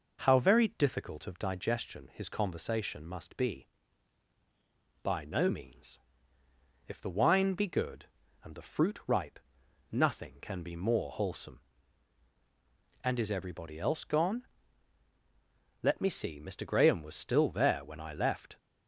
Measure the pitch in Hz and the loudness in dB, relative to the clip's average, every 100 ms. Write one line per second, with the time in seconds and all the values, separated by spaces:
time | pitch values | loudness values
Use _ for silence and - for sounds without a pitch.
0 | _ - - 131 143 226 226 _ 143 - | _ 0 6 6 6 4 4 _ 0 0
1 | - 78 - 87 98 92 - 117 - - | -6 -8 -8 -4 -2 0 0 -2 -4 -12
2 | 67 - 98 - 101 82 - 113 - - | -12 -8 -6 -2 -2 -2 -2 -2 -2 -8
3 | 82 90 - - 127 69 - _ _ _ | -8 -8 -8 -2 -2 -2 -14 _ _ _
4 | _ _ _ _ _ _ _ _ _ _ | _ _ _ _ _ _ _ _ _ _
5 | 98 85 73 98 185 80 64 64 - - | -2 -2 -2 0 0 -2 -8 -16 -18 -18
6 | _ _ _ _ _ _ _ _ - - | _ _ _ _ _ _ _ _ -12 -8
7 | 98 87 135 190 190 185 208 107 76 69 | -4 2 4 4 2 0 0 0 -2 -8
8 | - _ _ _ 82 80 - - 185 208 | -18 _ _ _ -14 -12 -8 0 2 0
9 | - 107 76 - _ _ _ _ _ 117 | 0 0 0 -14 _ _ _ _ _ 2
10 | 151 - 76 69 - 92 85 85 98 117 | 2 0 -14 -12 -8 -6 -4 -2 0 0
11 | 73 - 98 - - 67 _ _ _ _ | 0 -2 -4 -4 -12 -14 _ _ _ _
12 | _ _ _ _ _ _ _ _ _ _ | _ _ _ _ _ _ _ _ _ _
13 | 127 123 104 98 90 87 82 78 101 156 | -2 0 0 -2 -4 -8 -10 -2 -2 -2
14 | - 151 175 240 - _ _ _ _ _ | 2 2 2 0 -8 _ _ _ _ _
15 | _ _ _ _ _ _ _ _ 131 - | _ _ _ _ _ _ _ _ 0 2
16 | 190 - 90 73 78 - - 104 151 95 | 0 0 -2 -4 -10 -8 0 4 4 4
17 | 76 - - 131 143 82 135 76 71 78 | -4 -6 0 2 2 2 2 2 -6 -10
18 | 80 78 127 95 - - _ _ | -8 -2 -2 -2 -10 -20 _ _